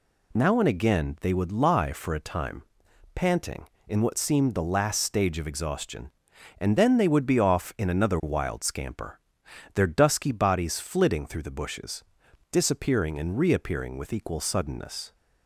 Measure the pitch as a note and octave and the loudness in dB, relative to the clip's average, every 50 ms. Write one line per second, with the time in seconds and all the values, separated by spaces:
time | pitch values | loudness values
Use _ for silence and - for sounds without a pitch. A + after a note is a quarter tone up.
0 | _ _ _ _ _ _ - A2 B2+ F3+ A3+ B3 A3 D3+ G2+ E2+ G#2 A2+ G#2 E2+ | _ _ _ _ _ _ -2 0 2 2 2 4 2 2 2 2 2 2 4 2
1 | D2+ C#2+ D2 - - F#2 F#2 F2+ F2+ E2+ G#2 A2 C#3 E3 F3 A2+ D#2 C#2 C2+ - | 2 -2 -4 -4 -2 0 0 0 0 -2 0 0 2 2 2 2 0 -2 -6 -8
2 | - - D#2+ D3+ _ - - F2 C#2+ A#1 - - - _ _ _ _ _ _ _ | -6 -6 -6 -6 _ -6 -6 -6 -6 -6 -8 -12 -16 _ _ _ _ _ _ _
3 | - - _ - F3+ F3+ F3+ E3+ - - - - - _ _ _ _ - G2 G#2 | -20 -12 _ -2 0 2 0 0 -2 -6 -10 -10 -14 _ _ _ _ -2 0 2
4 | A2 - - - - - D3+ C#3+ C3+ C3 G2+ F#2 D#2+ E2+ F#2 G2 G2+ G#2+ - - | 2 2 0 -2 -2 2 2 4 4 2 2 0 -2 0 0 0 0 0 -2 -4
5 | - - - G#2+ G2+ F2+ D#2 E2 D2+ D#2 D2 D2+ E2 D2+ C#2+ - - - - - | -4 -2 0 0 0 0 0 -2 -6 -6 -6 -4 -4 -4 -4 -6 -8 -12 -12 -14
6 | C2 B1+ _ _ _ _ _ - - - - - - G2+ G#2+ F3 G#3+ B3 B3+ A#3+ | -14 -16 _ _ _ _ _ -20 -20 -20 -10 -2 0 2 4 4 6 6 6 4
7 | G#3 E3+ D3 D3+ C3 B2 C3+ A#2+ G#2 F#2+ F2+ F2+ - - - - G#2 F2+ F2 F#2 | 4 4 4 2 4 4 4 4 6 6 4 2 0 -6 -6 -2 -2 0 2 2
8 | A2 G#2+ F#2+ D#2+ D#2+ D2+ D2 D2 C#2 B1+ A1+ A#1 - - - - C2+ B1+ - - | 2 2 2 0 -2 -2 -2 -2 -2 -4 -6 -6 -6 -6 -6 -6 -8 -8 -8 -10
9 | A1 - - _ _ _ _ _ _ - - - - - _ - G2 F2 D#2+ - | -12 -12 -12 _ _ _ _ _ _ -20 -20 -20 -20 -6 _ 0 0 2 6 4
10 | C#3+ D3+ - - - D3+ A#2+ G2+ G#2 G2 F#2 F#2 E2+ E2 - - - - - F3+ | 4 4 4 0 -2 -4 -2 2 2 2 2 2 0 -4 -4 -8 -10 -6 0 2
11 | F#3+ D3+ F2 D#2 C#2+ - - E2 D2 C#2+ C2+ C#2+ D2 - - - - - - - | 2 2 2 -2 -4 -6 -8 -8 -8 -6 -6 -6 -8 -8 -8 -12 -12 -12 -14 -14
12 | _ _ _ _ _ _ - _ _ _ - F3+ E3 - C#3+ - - - C3 A2 | _ _ _ _ _ _ -20 _ _ _ 0 0 0 0 -2 -2 -2 0 2 2
13 | E2 D#2 D#2 C#2+ D#2 E2+ F#2 A#2+ F3 F3+ B2 F2 _ - F2+ C2+ B1+ B1+ B1+ C2+ | 0 0 -2 -4 -4 -2 -2 0 2 2 2 0 _ -4 -4 -4 -4 -6 -8 -10
14 | C#2+ - A#2 G#2+ _ - E2+ D2+ - - - G2 D#2 C#2+ C2 A1+ G1+ - - - | -8 -6 -8 -8 _ -6 -6 -4 -4 -2 -2 -2 -2 -2 -6 -10 -10 -12 -12 -12
15 | - - _ _ _ _ _ _ _ | -14 -14 _ _ _ _ _ _ _